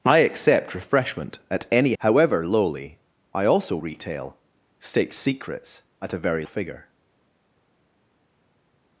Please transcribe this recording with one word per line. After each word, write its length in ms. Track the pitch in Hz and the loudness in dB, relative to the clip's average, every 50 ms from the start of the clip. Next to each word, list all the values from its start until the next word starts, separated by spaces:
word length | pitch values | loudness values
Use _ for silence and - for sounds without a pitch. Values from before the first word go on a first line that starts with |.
| _ | _
I 160 | 127 147 165 | 4 6 6
accept 540 | 139 - - - - 156 135 101 - - - | 4 4 0 0 2 2 2 2 0 -4 -12
refreshment 640 | 92 - - - 135 127 - - 85 76 - - - _ _ | -12 -4 0 0 0 0 0 -8 -8 -10 -10 -12 -18 _ _
at 160 | 92 95 - - | -6 -6 -2 0
any 220 | 117 120 139 135 110 - | 2 2 2 2 0 0
however 500 | - 110 113 143 165 151 107 85 82 87 | 2 2 4 4 4 4 2 -2 0 0
lowly. 500 | 104 110 101 85 71 69 69 71 80 _ _ _ _ _ _ _ | 2 2 2 0 -2 -6 -10 -14 -18 _ _ _ _ _ _ _
I 140 | - 95 98 | -4 0 2
also 320 | 110 151 202 196 - 98 | 2 2 2 0 -2 -6
retail 640 | 80 78 82 76 - - 92 80 69 65 67 - _ _ _ _ _ _ _ _ _ | -6 -6 -8 -10 -10 -10 -8 -8 -8 -10 -12 -14 _ _ _ _ _ _ _ _ _
State 320 | - - - 120 95 - | -8 -2 0 0 0 4
secrets 720 | - 95 - 139 135 - - - 76 - - - - - _ _ _ _ | 4 4 4 2 0 -4 -8 -10 -12 -10 -10 -10 -12 -12 _ _ _ _
at 140 | - - - | -8 -8 -8
a 40 | |
very 280 | 90 82 90 82 80 78 | -4 -2 -2 -2 -2 -4
figure. 460 | - - 107 98 80 65 - - _ _ _ _ _ _ _ _ _ _ _ _ _ _ _ _ _ _ _ _ _ _ _ _ _ _ _ _ _ _ _ _ _ _ _ _ _ _ _ _ _ _ _ | -6 -8 -8 -8 -8 -12 -16 -20 _ _ _ _ _ _ _ _ _ _ _ _ _ _ _ _ _ _ _ _ _ _ _ _ _ _ _ _ _ _ _ _ _ _ _ _ _ _ _ _ _ _ _